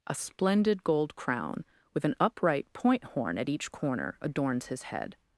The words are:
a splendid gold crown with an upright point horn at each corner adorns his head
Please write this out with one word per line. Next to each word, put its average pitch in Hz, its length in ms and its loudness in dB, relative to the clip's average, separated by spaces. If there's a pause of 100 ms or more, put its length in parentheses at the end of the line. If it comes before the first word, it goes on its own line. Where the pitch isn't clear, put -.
a - 80 0
splendid 202 680 2
gold 151 320 2
crown 101 500 -4 (280)
with 151 120 0
an - 140 2
upright 175 540 2
point 247 300 2
horn 90 340 -2
at 120 120 -2
each 147 220 -4
corner 117 500 -4
adorns 135 460 -2
his - 160 -6
head - 340 -8 (200)